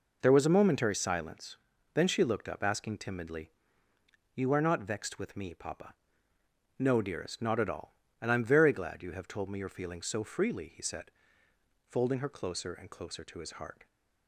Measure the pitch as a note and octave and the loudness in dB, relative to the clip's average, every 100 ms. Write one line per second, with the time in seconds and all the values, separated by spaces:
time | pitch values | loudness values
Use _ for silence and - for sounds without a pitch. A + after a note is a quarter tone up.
0 | _ _ C3 C#3 D3+ F#3+ G3+ C#3 A2 F#2+ | _ _ 6 6 8 6 6 4 0 0
1 | - F2 D#2+ - - - _ _ _ - | -2 -2 -4 -12 -18 -20 _ _ _ 0
2 | F3+ - D3 G2+ - E2+ G2+ G#2 - G#2 | 2 2 2 0 -4 -2 -2 -2 -4 -8
3 | - F#2 E2 E2 D#2 _ _ _ _ _ | -8 -8 -8 -10 -12 _ _ _ _ _
4 | _ _ _ - B2+ D3 D#3+ E3 G2+ G2+ | _ _ _ -4 2 2 2 0 -2 -6
5 | - - G2 - F#2+ E2 D#2+ D#2+ - - | -6 -8 -10 -8 -10 -8 -12 -12 -14 -20
6 | _ _ _ _ _ _ _ - C3+ A#2+ | _ _ _ _ _ _ _ -2 2 2
7 | G2+ D#2+ D#2+ - A2+ A2+ G2 D#2 - _ | 2 -6 -8 -6 0 2 0 -2 -10 _
8 | _ _ A#2 A#2+ A2+ D3 D#3 A#2 D#2+ D#2+ | _ _ 0 0 6 6 6 4 -6 -8
9 | F2+ F2 F2+ G#2+ F#2+ G2+ F#2+ - F2 F2 | -10 -10 -8 -6 -6 -6 -8 -8 -8 -8
10 | - A2 G#2+ - A3 C3 D#2 - - E2+ | -6 -4 -4 -2 -2 -2 -10 -10 -8 -8
11 | - _ _ _ _ _ _ _ _ B2+ | -12 _ _ _ _ _ _ _ _ 0
12 | B2 C3 C#3 - F#2 F2 F2+ E2+ F2+ - | 0 0 -4 -6 -6 -6 -8 -10 -14 -12
13 | E2+ - D#2+ E2+ D#2 - D#2 - - _ | -12 -12 -14 -12 -12 -12 -14 -14 -20 _
14 | _ _ | _ _